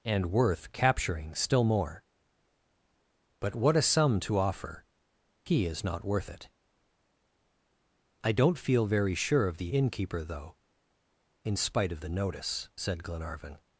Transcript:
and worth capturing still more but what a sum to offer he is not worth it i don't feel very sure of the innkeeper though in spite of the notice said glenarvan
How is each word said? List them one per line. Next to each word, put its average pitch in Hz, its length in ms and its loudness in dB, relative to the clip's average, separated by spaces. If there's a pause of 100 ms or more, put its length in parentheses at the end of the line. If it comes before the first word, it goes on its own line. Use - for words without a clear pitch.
and 98 280 0
worth 107 400 0
capturing 80 640 0
still - 280 2
more 98 400 0 (1400)
but 101 160 -4
what 139 220 4
a 151 40 4
sum 139 400 4
to 104 160 0
offer - 480 -2 (580)
he 131 220 2
is 80 180 -4
not 85 200 -4
worth 98 280 -2
it - 200 -16 (1700)
i 113 100 2
don't 143 260 4
feel 120 280 2
very 101 280 2
sure 123 320 2
of 85 100 -2
the 87 140 -6
innkeeper 104 520 0
though 78 340 -10 (880)
in 104 120 0
spite 95 360 0
of 78 80 -6
the 78 100 -8
notice 90 680 -4
said 85 280 -6
glenarvan 78 540 -10 (220)